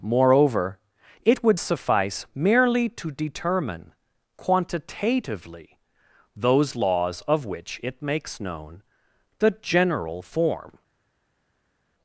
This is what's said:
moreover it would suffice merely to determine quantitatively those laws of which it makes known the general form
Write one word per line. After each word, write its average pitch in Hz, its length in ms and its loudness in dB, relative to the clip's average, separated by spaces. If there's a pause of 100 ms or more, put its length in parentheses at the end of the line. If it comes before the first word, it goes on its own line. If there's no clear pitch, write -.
moreover 123 760 4 (440)
it 247 200 4
would 214 160 4
suffice 107 760 -2
merely 240 560 2
to - 200 -10
determine 147 840 -4 (420)
quantitatively 165 1400 -4 (560)
those 131 400 2
laws 90 460 0
of 147 220 -2
which 87 380 -10
it - 180 -8
makes 147 400 -8
known 85 420 -10 (580)
the 214 220 2
general 110 600 0
form - 560 -4 (1300)